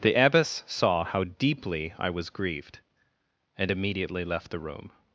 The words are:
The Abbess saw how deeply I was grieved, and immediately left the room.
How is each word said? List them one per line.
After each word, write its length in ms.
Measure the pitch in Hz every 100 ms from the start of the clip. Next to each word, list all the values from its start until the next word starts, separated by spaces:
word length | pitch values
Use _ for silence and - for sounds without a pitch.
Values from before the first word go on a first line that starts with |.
The 140 | 113
Abbess 500 | 120 135 165 156 - -
saw 360 | - 107 87
how 220 | 85 98
deeply 680 | 90 90 139 151 101 80 80 -
I 120 | 92
was 180 | 87 82
grieved, 520 | - 92 73 - - _ _ _ _ _ _ _ -
and 140 | 95
immediately 560 | 95 98 95 90 90 87
left 240 | 85 -
the 80 | 87
room. 320 | 78 71 101 _ _